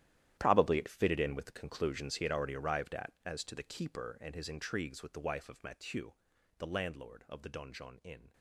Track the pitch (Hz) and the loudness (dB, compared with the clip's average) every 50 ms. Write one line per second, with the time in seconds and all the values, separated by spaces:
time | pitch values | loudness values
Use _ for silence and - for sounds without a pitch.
0 | _ _ _ _ _ _ _ _ - - 104 104 82 80 80 76 - - - - | _ _ _ _ _ _ _ _ 8 10 10 10 10 8 4 2 2 -2 0 4
1 | 107 90 82 76 76 71 69 69 - - _ - - 73 - - 85 76 69 69 | 4 4 6 4 2 2 0 -2 -6 -8 _ -10 -10 -10 -2 0 0 0 0 -2
2 | 73 69 - - 85 76 76 73 71 69 67 67 69 78 78 73 71 - - - | -4 -4 -2 -2 0 0 2 0 0 -2 -4 -2 0 2 2 2 0 -2 -6 -6
3 | - - _ _ _ 90 80 76 - - - - - _ - - 175 151 _ - | -6 -8 _ _ _ -6 -6 -6 -6 -8 -8 -10 -10 _ -6 -6 -6 -6 _ -6
4 | 62 60 62 - - 80 76 85 76 80 78 78 - - - 101 85 69 65 - | -8 -6 -8 -8 -10 -8 -8 -6 -6 -6 -6 -6 -4 -2 0 -2 -2 -2 -6 -10
5 | - 73 - 78 73 80 73 73 - - - - - 64 - _ - - - - | -12 -10 -10 -2 0 0 0 0 -4 -10 -16 -12 -10 -12 -10 _ -10 -4 -4 -4
6 | 62 57 - _ _ _ _ _ _ _ _ _ 82 82 90 98 92 87 78 69 | -4 -6 -14 _ _ _ _ _ _ _ _ _ -4 -2 0 0 0 -2 -4 -6
7 | 64 57 60 - - - - 73 71 73 71 78 71 67 64 - 67 64 64 60 | -12 -12 -14 -18 -12 -12 -12 -10 -10 -10 -8 -8 -10 -8 -12 -12 -12 -12 -14 -14
8 | _ 90 73 62 57 - _ _ | _ -14 -14 -14 -16 -20 _ _